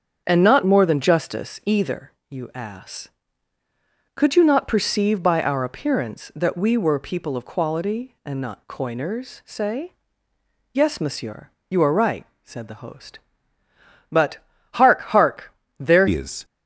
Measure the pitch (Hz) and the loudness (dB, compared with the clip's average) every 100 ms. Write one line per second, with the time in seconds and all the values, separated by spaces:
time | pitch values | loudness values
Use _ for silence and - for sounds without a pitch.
0 | _ _ - 175 190 269 190 196 185 147 | _ _ 0 4 6 4 4 4 4 2
1 | 160 165 - - - - - 214 143 - | 2 2 0 -8 -10 -8 -2 0 0 -6
2 | - _ _ 135 120 127 110 95 - - | -10 _ _ -12 -12 -12 -12 -14 -16 -16
3 | - _ _ _ _ _ _ _ _ _ | -18 _ _ _ _ _ _ _ _ _
4 | _ - 285 349 311 277 - 214 - - | _ -2 2 4 4 2 0 -2 -2 -2
5 | 202 214 175 165 - 139 127 - 294 247 | 0 0 0 0 -2 -2 -4 -6 -2 -2
6 | 117 - - 151 170 - 214 240 165 143 | -4 -10 -16 -4 -4 -2 -2 0 0 -2
7 | - 175 160 127 - - 156 160 196 220 | -4 -6 -4 -6 -6 -4 -2 -2 -4 -6
8 | 254 _ - 135 127 - _ - 127 117 | -10 _ -10 -8 -8 -10 _ -8 -6 -6
9 | 156 226 262 - _ - 208 240 349 _ | -6 -8 -10 -20 _ -6 -6 -6 -10 _
10 | _ _ _ _ _ _ _ 262 302 - | _ _ _ _ _ _ _ 0 0 0
11 | 151 - 113 104 - _ _ 185 147 165 | -6 -6 -10 -12 -20 _ _ 2 2 2
12 | 226 101 - _ _ 123 107 107 123 139 | 0 -2 -12 _ _ -14 -12 -14 -14 -16
13 | - - _ _ _ _ _ _ _ _ | -20 -20 _ _ _ _ _ _ _ _
14 | _ 160 147 - _ _ _ - 254 - | _ 0 0 -4 _ _ _ 4 6 6
15 | - 214 151 - - _ _ _ 135 170 | 2 4 4 0 -20 _ _ _ 4 4
16 | 190 78 67 - - _ | 4 0 -6 -14 -16 _